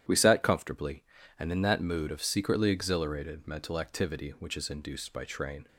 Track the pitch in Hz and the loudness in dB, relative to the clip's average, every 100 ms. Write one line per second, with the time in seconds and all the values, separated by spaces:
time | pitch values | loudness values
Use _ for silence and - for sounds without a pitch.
0 | - 92 110 113 - 87 - - 71 - | 2 6 8 8 4 2 0 -6 -6 -6
1 | _ - - - 80 90 101 107 87 82 | _ -20 -20 -8 -2 2 2 2 0 -2
2 | 76 76 - 104 98 107 107 95 92 87 | -2 -4 -2 0 0 2 2 2 0 0
3 | 78 73 78 78 - 78 - 82 78 - | 0 -4 -6 -10 -8 -10 -4 -4 -4 -2
4 | 90 76 73 - 85 - - 76 73 69 | -2 -2 -8 -10 -8 -6 -6 -8 -8 -10
5 | - 62 67 - 69 71 71 | -10 -10 -10 -8 -8 -8 -14